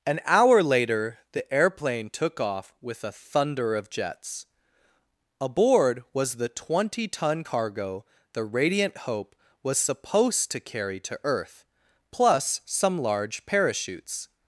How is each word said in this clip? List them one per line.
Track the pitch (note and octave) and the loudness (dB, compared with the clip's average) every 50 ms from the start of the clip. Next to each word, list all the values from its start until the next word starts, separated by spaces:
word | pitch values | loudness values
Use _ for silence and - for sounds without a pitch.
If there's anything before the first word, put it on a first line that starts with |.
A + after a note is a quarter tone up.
| _ | _
An | - D3 D#3+ - | -2 -2 -2 0
hour | C#3+ E3+ G3+ A#3+ B3+ B3 G#3+ F3 | 4 4 6 8 8 8 6 6
later, | C#3+ C3+ B2 A#2+ A2+ A2+ G#2+ A2 A2+ A2+ - _ _ | 6 4 4 4 2 0 -2 -2 -6 -8 -12 _ _
the | - - - _ C3+ | -8 -8 -4 _ 2
airplane | C#3 D#3+ F#3+ F#3 - D3+ C3+ A#2+ A#2 A2 G#2+ | 4 4 4 2 0 -4 -2 -2 -2 -6 -8
took | - - D#3 E3 _ - | -4 -4 -4 -4 _ -2
off | A#2+ G#2 G2 F#2+ F#2+ - _ _ | -4 -2 -2 -6 -8 -12 _ _
with | - B2 A2+ - - | -10 -10 -10 -8 -8
a | G#2 | -10
thunder | - - - - - D3 C#3+ D3 D3 C3 A#2+ A2 A2 | -10 -12 -20 0 0 0 0 2 -2 -2 0 0 0
of | G#2+ G2+ - | -2 -4 -6
jets. | - A2+ G2+ F2 - _ - - - - - _ _ _ _ _ _ _ _ _ _ _ _ _ _ _ _ _ _ _ | -6 -6 -4 -6 -6 _ -14 -14 -14 -14 -16 _ _ _ _ _ _ _ _ _ _ _ _ _ _ _ _ _ _ _
Aboard | C3+ C3 A#2+ - G#3+ B3+ C4+ G#3+ D3 B2+ A#2+ B2 - _ | -6 -2 2 2 4 6 6 6 6 4 0 -2 -10 _
was | _ C3+ C3+ B2+ A#2+ | _ -2 -2 -2 -2
the | A#2 A#2+ A#2 | -4 -4 -4
twenty | _ - - - D#3 F3+ G#3+ G#3+ - - A3+ | _ -10 -6 -2 0 0 0 -2 -4 -6 -6
ton | G#3 - - E3 D3+ D#3 E3 | -6 -4 -2 0 0 0 -2
cargo | D#3 - - A#2+ A2+ A2 G2+ A2 G2+ F#2+ F#2+ G2 - _ _ _ _ _ | -4 -4 -2 -2 -2 -2 -4 -6 -6 -6 -6 -8 -10 _ _ _ _ _
the | - A#2 A2 | -6 -6 -6
Radiant | G#2+ G#2+ B2 C#3+ E3 F#3+ G3+ G3+ F#3+ - - | -4 0 0 0 2 2 0 -2 -2 -4 -10
Hope | - - A#2 G#2 G2 _ _ _ _ _ _ _ | -8 -6 -6 -6 -8 _ _ _ _ _ _ _
was | _ C3+ C3+ | _ -2 0
supposed | - - - C3+ _ - - - G#3 A#3+ B3+ - - - - - | 0 0 -2 -4 _ -6 0 2 2 2 4 2 -2 -4 -4 -6
to | B2+ | -10
carry | _ - - A#2 G2+ G2 F#2+ F#2+ | _ -8 -8 -6 -6 -4 -6 -8
to | - - A2+ - - | -10 -10 -12 -6 -2
Earth, | D3 C3 G2 E2 - - - _ _ _ _ _ _ _ _ _ _ - | -2 -2 -2 -4 -8 -16 -20 _ _ _ _ _ _ _ _ _ _ -2
plus | - B3 A#3 F3 C#3 - - - - _ | 2 4 4 4 4 0 -4 -6 -6 _
some | - - - - F#3+ F#3 | -8 -4 -2 0 0 0
large | E3+ B2+ A2 G#2 G#2 G#2 A2 - - _ | 0 -2 0 0 -2 -2 -6 -8 -14 _
parachutes. | - G3+ G3+ F#3+ C3+ G#2+ - - - F#2+ F2 _ - - - - _ _ _ _ | -2 0 0 0 0 -2 -4 -8 -8 -10 -14 _ -12 -12 -12 -12 _ _ _ _